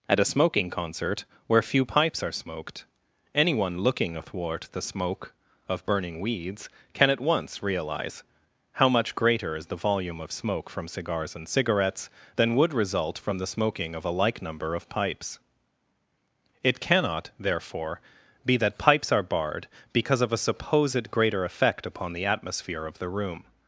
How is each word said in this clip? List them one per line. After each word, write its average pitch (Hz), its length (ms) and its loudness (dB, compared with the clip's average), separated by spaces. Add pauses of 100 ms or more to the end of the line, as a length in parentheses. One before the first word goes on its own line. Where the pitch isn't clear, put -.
At 98 120 4
a 101 60 4
smoking 135 440 2
concert 87 560 -4 (220)
where 113 140 6
few 131 240 2
pipes 156 380 0
are 85 80 -4
smoked, - 540 -10 (480)
anyone 113 460 2
looking 98 380 0
Athwart 82 540 -6
the 90 100 -4
smoke - 520 -4 (360)
of 92 160 -2
burning 90 340 -2
weeds 98 500 -6 (240)
can 139 160 6
at 139 120 0
once 131 420 0
realize 82 600 -2 (500)
how 131 160 6
much 120 260 2
greater 113 400 2
is 80 120 -8
the - 80 -4
volume 90 440 -2
of 80 120 -10
smoke 95 380 -4
from 85 180 -8
cigars 82 480 -6
and 82 120 -12
cigarettes 104 600 2 (280)
than 117 180 4
would 156 180 4
result 95 460 0
from 95 200 -4
the 92 80 -2
smoking 107 480 -2
of 80 100 -6
a 90 60 0
like 95 300 0
number 80 340 -4
of - 140 -6
pipes. - 500 -4 (1200)
It - 180 2
cannot, 113 580 2
therefore, 85 640 -4 (440)
be 127 140 4
that 107 200 2
pipes 151 340 4
are 104 100 4
barred 80 460 -4 (240)
because 117 280 2
of 117 120 2
a 113 60 0
supposed 131 720 0
greater 104 340 2
effect - 420 0
upon 87 260 -6
the 90 140 -4
atmosphere 90 600 -4
of 78 120 -10
the 90 100 -4
room. 92 360 -4 (220)